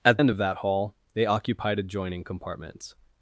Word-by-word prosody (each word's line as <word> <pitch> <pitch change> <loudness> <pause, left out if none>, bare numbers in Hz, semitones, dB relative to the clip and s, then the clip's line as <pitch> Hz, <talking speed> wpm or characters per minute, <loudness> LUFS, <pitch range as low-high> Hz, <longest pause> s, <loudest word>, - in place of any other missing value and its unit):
At 120 - +9
end 145 -3 +6
of 115 - +2
that 95 -2 0
hall 100 +1 0 0.2
they 115 +1 +3
occupied 105 0 +1
adjoining 95 -2 -5
compartments. 90 0 -10
100 Hz, 170 wpm, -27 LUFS, 95-110 Hz, 0.2 s, At